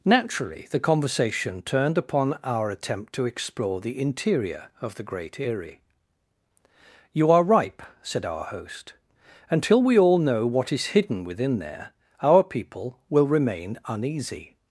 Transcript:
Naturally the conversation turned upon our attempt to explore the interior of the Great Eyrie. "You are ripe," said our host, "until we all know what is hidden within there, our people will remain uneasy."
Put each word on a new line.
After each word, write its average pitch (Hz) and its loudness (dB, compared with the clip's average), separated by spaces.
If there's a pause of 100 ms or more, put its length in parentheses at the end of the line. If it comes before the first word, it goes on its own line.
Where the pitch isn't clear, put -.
Naturally 190 0
the 135 0
conversation 131 0
turned 143 0
upon 139 0
our 110 -2
attempt 101 -8
to 127 -2
explore 98 -4
the 117 -6
interior 131 -2 (120)
of 113 -8
the 110 -10
Great 87 -10
Eyrie. 110 -6 (1300)
"You 156 2
are 170 6
ripe," 170 2 (180)
said - -6
our 80 -6
host, - -14 (580)
"until 208 4
we 247 6
all 180 6
know 123 2
what 127 0
is 139 -4 (100)
hidden 120 0
within 107 -2
there, - -10 (280)
our 170 6
people 117 -8 (140)
will 147 6
remain 113 0
uneasy." 117 -6 (140)